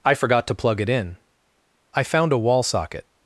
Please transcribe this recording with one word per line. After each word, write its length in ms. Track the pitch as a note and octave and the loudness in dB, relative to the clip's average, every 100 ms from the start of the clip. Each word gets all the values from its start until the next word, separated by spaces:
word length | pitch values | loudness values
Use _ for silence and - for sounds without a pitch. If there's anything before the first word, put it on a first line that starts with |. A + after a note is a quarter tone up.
I 120 | C3+ | 2
forgot 320 | C#3 B2 A#2+ - | 0 2 2 0
to 80 | |
plug 260 | G#2 A#2 G#2 | -2 -2 0
it 80 | G#2 | -2
in." 280 | B2+ F2+ F2+ _ _ _ _ _ _ _ | -2 -4 -12 _ _ _ _ _ _ _
I 80 | - | -4
found 320 | C3 D#3+ E3 | 0 0 2
a 40 | C3 | 2
wall 260 | A2+ B2+ | 2 2
socket. 420 | A#2+ G2 D#2+ - - _ | 0 -4 -6 -12 -16 _